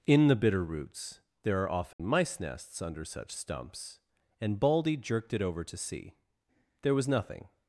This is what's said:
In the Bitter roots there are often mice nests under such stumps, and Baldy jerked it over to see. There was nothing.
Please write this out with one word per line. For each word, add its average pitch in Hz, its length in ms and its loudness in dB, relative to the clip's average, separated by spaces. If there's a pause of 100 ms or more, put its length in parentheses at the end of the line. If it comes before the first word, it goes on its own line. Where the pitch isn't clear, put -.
In 147 220 8
the 135 60 8
Bitter 101 280 4
roots 80 560 -8 (240)
there 95 180 2
are 95 80 0
often 87 340 -4
mice 151 360 0
nests 67 420 -8
under 78 240 -6
such - 240 -12
stumps, - 720 -10 (400)
and 104 200 -2
Baldy 156 380 2
jerked 113 340 -4
it 101 120 -2
over 85 200 -2
to - 140 -12
see. - 380 -10 (640)
There 139 140 2
was 135 120 2
nothing. 113 440 -2 (180)